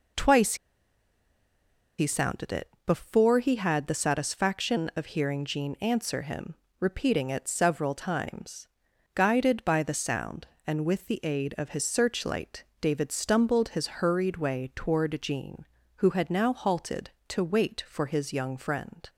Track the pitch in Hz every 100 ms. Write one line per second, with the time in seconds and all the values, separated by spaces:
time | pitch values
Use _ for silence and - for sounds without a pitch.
0 | _ - - 269 214 - _ _ _ _
1 | _ _ _ _ _ _ _ _ _ -
2 | 147 - 143 - - 92 - _ - 170
3 | - 220 220 247 254 240 185 151 143 156
4 | 151 147 143 - 190 190 - 165 160 -
5 | - 165 143 143 143 143 143 - 226 240
6 | - 131 139 - - - _ _ 190 -
7 | 269 180 131 135 - - 175 156 143 139
8 | - 160 - - - - - _ _ _
9 | _ - 196 240 262 226 - 160 156 151
10 | - 117 55 - - _ - 151 156 196
11 | - 220 160 143 139 - 147 147 - -
12 | 240 - - - - - - _ 160 143
13 | 147 - - 220 226 233 226 170 - -
14 | 175 180 185 180 147 131 131 - - 160
15 | 156 156 - 139 - - - _ _ _
16 | 190 180 165 180 233 247 202 170 - -
17 | - _ _ - 170 214 190 - - -
18 | 139 156 139 139 131 131 - 143 - -
19 | -